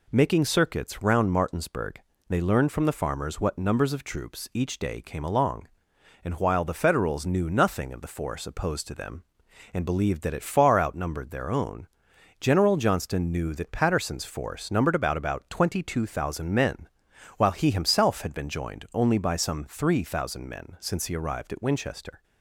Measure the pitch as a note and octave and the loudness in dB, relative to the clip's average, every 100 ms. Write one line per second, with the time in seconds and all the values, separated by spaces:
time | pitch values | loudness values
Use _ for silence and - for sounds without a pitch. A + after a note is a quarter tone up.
0 | _ A2+ D#3 E3+ C#3+ - E3 - - - | _ 2 4 4 4 2 2 -2 -8 -2
1 | G2+ A#2 G#2 F2+ F#2 F2 - C2 G#1 - | 4 4 4 4 2 -2 -6 -6 -8 -10
2 | _ _ _ F2 F2 A2 C#3+ - D3+ - | _ _ _ 0 4 4 4 2 0 0
3 | D2 C#2 D2 - G2+ - F#2+ A#2 C#3 C#3+ | -4 -2 -6 -2 -2 0 0 2 2 -2
4 | - - A#1 - - A2+ C3 - C2+ A#1 | -6 -8 -8 -12 -8 -4 -4 -4 -6 -6
5 | - D#2+ D2+ A2 B2+ A1+ - _ _ _ | -10 -6 -2 0 0 -4 -14 _ _ _
6 | _ _ F2 E2 F#2 F#2 E2+ E2+ D#3+ D#3 | _ _ -8 0 2 2 0 2 2 4
7 | F2 D2 E2 F#2 E2+ G#2 F#3 - C2 B1 | 2 0 0 0 0 2 2 0 -8 -10
8 | - - C#2+ A1+ - - F2+ D2+ - D2+ | -14 -8 -8 -8 -10 -6 -4 -4 -8 -10
9 | G1+ D2 _ _ _ - - F#2 F2 F2+ | -12 -14 _ _ _ -20 -8 -4 0 2
10 | G#2 E2+ E2+ D2 - - C#3+ G#2+ D2+ E2+ | 2 0 -2 -6 0 4 6 6 2 -2
11 | F2 D2+ B1+ C2+ C#2 C3+ C#2 A1 - _ | -6 -6 -8 -8 -4 -4 -4 -8 -16 _
12 | _ _ _ _ B2 D#3+ G3+ F#3 A2+ F#2 | _ _ _ _ 2 4 4 4 4 2
13 | - F#2+ E2+ E2+ E2 D2+ E2+ - D#3+ F3+ | 0 0 0 0 -2 -4 -6 0 2 2
14 | - C2 - - A1+ G1+ - G2+ C#3 D#3+ | -2 -8 -10 -8 -8 -10 -2 2 4 2
15 | D#2+ D#2 D2 C#2+ _ - F3 F#3+ - B2 | 0 0 -2 -4 _ 0 2 2 -4 -2
16 | A2 - D2 D2+ E2 G#2+ B2+ - - _ | -2 -2 -4 -4 0 2 2 -2 -16 _
17 | _ - - - G2+ - D#3 G2 D#2+ - | _ -20 -20 2 2 4 0 2 0 4
18 | G#3 - E2 D2+ C#2+ D#2 B1 G1+ - G#2+ | 2 2 -8 -6 -6 -6 -8 -12 -6 2
19 | A#2+ A2 F2+ E2+ - D#2 D2 - D3+ D#3 | 4 4 2 0 -2 -4 -6 -2 0 2
20 | F2 D#2+ B1+ B1+ B1+ G#1 G1+ - - F2 | 0 -4 -6 -8 -10 -12 -14 -12 -6 -4
21 | - E2 D#2+ B1+ - - B2+ C#3+ - - | -4 -4 -4 -6 -8 -4 -2 -2 -4 -10
22 | - - _ _ | -14 -18 _ _